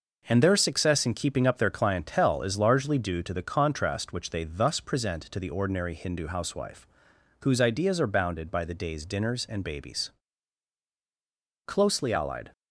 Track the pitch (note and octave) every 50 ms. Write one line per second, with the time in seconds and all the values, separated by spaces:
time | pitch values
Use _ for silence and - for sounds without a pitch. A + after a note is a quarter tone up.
0 | _ _ _ _ _ - A#2 A#2+ B2+ F3 G3+ G3+ - - - - - D3+ D3 -
1 | - B2 G#2+ - - C#3+ - C3 B2+ C3 B2 - A2+ G2 - - A2+ G#2 F#2+ F2+
2 | F2 - - F3+ F3 A2+ D#2 C2+ C#2 G2 F#2+ G2+ G#2 A2 B2+ C#3 C3 C#3+ D3+ C3+
3 | G#2+ G2 F2+ F2 F2 - F2+ F2+ - - - D3+ C#3+ D3+ C#3+ - - D#2+ C#2+ -
4 | - - - F2+ - - - E2 E2 D#2 D#2+ F2+ A2+ D3 - - - - - C3
5 | A#2 G2+ E2+ D#2+ - - - G2+ F#2+ D#2+ C#2 F#2+ G2 F#2+ F#2+ F2+ F2 F2 E2 E2
6 | - F#2 F2 E2 D#2+ D2+ F2+ F2+ F2 - - E2 B1 G1+ - - - _ _ _
7 | _ _ _ _ _ _ _ _ - C#3 C3 A#2 B2 A#2+ A#2 C3+ E3+ G3 F#3+ E3+
8 | D3 G#2+ G2 G2 F2+ F2 E2+ E2 E2 E2 - F2 E2+ E2 F2 E2 F2 E2 D#2+ D#2
9 | D#2+ F2+ G2 G2 G#2+ A2+ B2 B2 - - A2+ G2+ F#2 E2+ D2+ C#2+ C2 A#1+ - -
10 | - - _ _ _ _ _ _ _ _ _ _ _ _ _ _ _ _ _ _
11 | _ _ _ _ _ _ _ _ _ _ _ _ _ - - G3 G3+ G#3 - -
12 | D3+ B2 G2+ F2 D2+ C#2 B1+ A#1+ A1+ - _ _ _ _